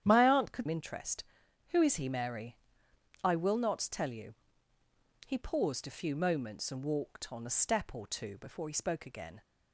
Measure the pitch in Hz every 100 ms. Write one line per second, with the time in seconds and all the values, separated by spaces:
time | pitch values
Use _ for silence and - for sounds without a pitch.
0 | 202 226 254 269 226 - 226 165 - -
1 | - - - _ _ _ _ 349 311 -
2 | 131 131 120 117 117 - _ _ _ _
3 | _ - 185 170 180 226 233 175 - -
4 | 151 113 101 - _ _ _ _ _ _
5 | _ _ - 262 - 311 180 127 - -
6 | 165 143 180 156 113 101 - 131 139 147
7 | - - - 120 117 - - 220 - 120
8 | 104 - 110 101 135 - 156 151 - 165
9 | 135 113 80 98 _ _ _